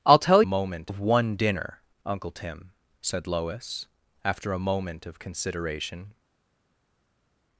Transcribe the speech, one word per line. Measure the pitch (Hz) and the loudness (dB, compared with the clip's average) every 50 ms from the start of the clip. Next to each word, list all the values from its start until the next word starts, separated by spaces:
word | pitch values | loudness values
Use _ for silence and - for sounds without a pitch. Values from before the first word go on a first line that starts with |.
| _ | _
"I'll | - 143 151 | 8 8 8
tell | - 175 185 202 226 | 8 6 6 6 6
moment | 95 98 95 98 95 90 82 82 | 4 2 0 0 -2 -6 -8 -8
of | - 101 98 | -10 -8 -4
one | 101 107 117 120 117 113 104 | 2 4 4 4 4 2 0
dinner, | 92 110 107 98 85 - - - - _ _ _ _ _ | 2 2 2 2 0 -4 -8 -12 -18 _ _ _ _ _
uncle | - 101 95 - 85 | -6 -6 -4 -6 -10
Tim," | - - - 87 78 82 92 92 _ _ _ _ _ _ | -10 -8 -10 -10 -10 -12 -16 -20 _ _ _ _ _ _
said | - - - 90 82 90 | -6 -4 -4 -4 -4 -2
Lois, | 87 85 82 82 90 123 - - - - - _ _ _ _ _ _ _ _ | -2 -2 -2 -4 -6 -8 -12 -12 -12 -12 -14 _ _ _ _ _ _ _ _
after | 98 95 - - 104 | -4 -4 -2 -4 -4
a | 95 92 | -4 -2
moment | 92 98 95 98 92 87 82 - - | -2 -2 -2 -2 -2 -6 -10 -10 -12
of | 87 82 - | -16 -16 -12
consideration. | - 95 87 - - 95 87 87 85 82 76 78 - - 90 87 95 104 110 _ _ _ _ _ _ _ _ _ _ _ _ _ _ _ _ _ _ _ _ _ _ _ _ _ _ _ _ | -14 -12 -10 -6 -6 -6 -4 -4 -4 -6 -6 -6 -8 -10 -10 -12 -14 -16 -20 _ _ _ _ _ _ _ _ _ _ _ _ _ _ _ _ _ _ _ _ _ _ _ _ _ _ _ _